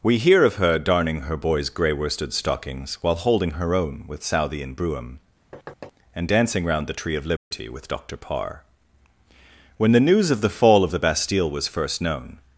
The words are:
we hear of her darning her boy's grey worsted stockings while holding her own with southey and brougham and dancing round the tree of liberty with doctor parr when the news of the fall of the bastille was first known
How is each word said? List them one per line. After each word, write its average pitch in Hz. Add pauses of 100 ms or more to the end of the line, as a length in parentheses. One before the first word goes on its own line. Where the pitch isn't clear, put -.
we 117
hear 175
of 117
her 85
darning 80
her 78
boy's 73
grey 80
worsted 73
stockings 67
while 85
holding 92
her 85
own 73
with 73
southey 76
and 65
brougham 65 (960)
and 85
dancing 104
round 78
the 78
tree 80
of 73
liberty 82
with 62
doctor -
parr - (1120)
when 110
the 120
news 175
of 117
the 104
fall 104
of 87
the 87
bastille 85
was 71
first -
known 67 (160)